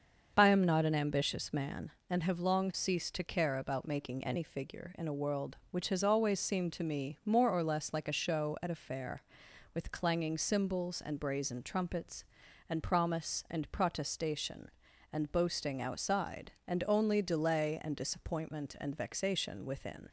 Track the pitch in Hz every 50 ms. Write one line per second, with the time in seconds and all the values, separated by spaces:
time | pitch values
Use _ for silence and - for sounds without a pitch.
0 | _ - - - _ _ - 202 208 202 202 196 185 175 160 160 160 156 156 147
1 | 147 147 - 143 143 - - - - - - 147 135 143 - 87 - 151 - _
2 | _ _ 180 180 160 185 175 170 175 185 185 190 190 190 - - - - 180 170
3 | - - - - 165 - - 180 165 147 135 131 135 - 131 - - 156 147 143
4 | - - 123 131 - - 120 175 156 - - 139 135 - - - - 175 180 -
5 | 165 156 147 143 143 147 147 139 139 135 - - - - - 180 - - 196 180
6 | 196 202 214 220 226 214 202 - - - 202 185 180 170 - - 170 156 151 143
7 | 135 135 156 _ _ 208 214 233 254 233 - 175 165 160 151 151 - - - 156
8 | - - 151 - - - 165 156 151 151 151 - - 175 165 - - - 135 135
9 | 127 123 - 156 _ _ - - - - - - - - _ 170 - - - -
10 | - 170 165 170 160 156 160 160 - - 220 202 196 185 185 180 175 180 175 -
11 | - 151 151 143 - 139 139 139 139 - 123 123 120 - - 190 180 170 - 170
12 | - - - - - _ _ - - - - - - - 170 160 - - 185 175
13 | 170 170 170 165 - - - - - _ - 160 147 - - - 196 170 - -
14 | 143 - - - 160 156 151 - - - - - - - - _ _ - _ -
15 | - _ - 156 151 147 - 175 175 175 - - - 147 135 131 120 127 127 -
16 | - - 196 202 151 - - - - - - _ _ - 180 180 - - 208 214
17 | 220 214 208 208 190 - 170 156 156 160 165 156 156 151 156 - - 156 143 -
18 | - - - - - - 170 156 160 - - 151 143 - - - - 143 139 -
19 | 107 - - - - 196 196 - - - - 101 - 131 139 135 - - - -
20 | - -